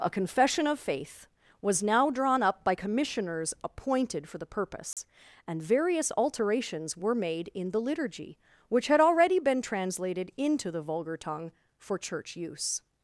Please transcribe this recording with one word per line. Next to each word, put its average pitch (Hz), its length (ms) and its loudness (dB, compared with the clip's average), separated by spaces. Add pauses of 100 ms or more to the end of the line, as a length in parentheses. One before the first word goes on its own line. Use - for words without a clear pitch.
A 170 60 0
confession 254 560 2
of 294 140 0
faith - 480 -6 (340)
was 196 220 2
now 226 260 4
drawn 262 320 2
up 190 220 2
by 185 100 4
commissioners 185 880 -2
appointed 254 680 -2
for 175 80 -12
the 160 80 -8
purpose, - 580 -8 (420)
and 165 160 -6
various 302 540 2
alterations 214 800 0
were 202 180 -2
made 170 400 -2
in 185 180 -4
the 220 100 0
Liturgy, 262 560 -6 (320)
which 240 180 2
had 294 140 8
already 349 380 6
been 262 220 2
translated 185 760 -4
into 285 340 0
the 165 80 -4
vulgar 160 380 -4
tongue 165 340 -8 (260)
for 196 200 -4
church - 400 -8
use. - 440 -6 (220)